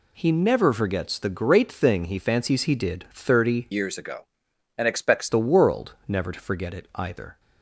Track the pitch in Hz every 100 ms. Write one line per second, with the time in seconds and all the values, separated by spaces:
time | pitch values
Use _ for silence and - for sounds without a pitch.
0 | _ - 170 160 196 254 180 107 104 90
1 | 80 - 104 90 113 196 - - 139 95
2 | 85 95 - 117 - 135 - 131 92 85
3 | - - - 123 117 120 120 101 98 90
4 | 78 65 _ _ _ _ _ - 117 -
5 | - 113 - 113 113 185 127 58 - -
6 | - 98 90 87 - 92 90 87 - -
7 | 92 - - - _ _